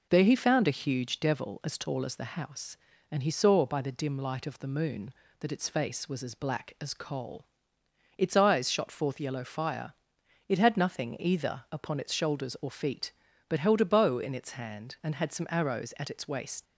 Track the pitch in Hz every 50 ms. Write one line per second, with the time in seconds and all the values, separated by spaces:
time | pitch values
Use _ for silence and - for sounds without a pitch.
0 | _ _ 170 180 190 208 262 240 - 247 254 262 190 151 139 - - 147 131 127
1 | 123 - - - - 156 151 127 - - 98 - - - - - - 143 139 131
2 | 127 127 - - 127 117 - 170 139 - 135 - - - - _ _ _ _ _
3 | _ _ 151 147 127 160 - - - 202 202 185 139 - 147 143 127 139 127 -
4 | 156 147 139 135 135 131 127 120 - 151 127 - - 135 135 147 165 156 117 -
5 | 98 139 - _ _ _ _ _ - 139 139 - - - - 156 143 101 - -
6 | - - 139 120 131 123 110 _ - 139 127 - - - - _ - 139 - _
7 | - - 147 131 120 - 135 - - _ _ _ _ _ _ _ _ _ _ _
8 | _ _ _ - 196 - - 196 196 208 180 131 127 - - - - - - -
9 | 156 143 135 - 147 131 131 131 123 - - - 160 160 135 113 123 - - _
10 | _ _ _ _ _ _ _ _ _ - 196 165 214 240 220 190 175 185 - -
11 | 123 117 - - - 175 185 165 139 110 - 123 - _ - 147 - - 151 143
12 | - - - - 170 156 147 139 135 131 - - - 131 - - - 143 120 -
13 | - - _ _ _ _ _ _ _ _ 165 139 147 214 220 214 220 170 214 214
14 | 220 160 127 120 - 131 135 123 - - - 127 120 110 104 104 107 127 - _
15 | - 156 151 - 170 151 - - 170 - 160 170 165 139 123 113 - 117 - -
16 | 147 - - - - - 143 127 113 - - - _ _ _